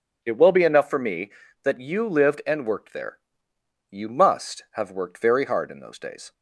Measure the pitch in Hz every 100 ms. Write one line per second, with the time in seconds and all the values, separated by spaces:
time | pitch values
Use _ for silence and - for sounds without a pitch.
0 | _ _ - 113 175 185 165 147 - 143
1 | 120 85 101 - _ _ 139 135 131 190
2 | 226 156 143 147 - 151 113 101 _ 71
3 | 55 - _ _ _ _ _ _ _ 101
4 | 107 127 185 101 - - _ - 98 95
5 | 90 - 113 127 131 104 73 71 58 -
6 | 62 - - _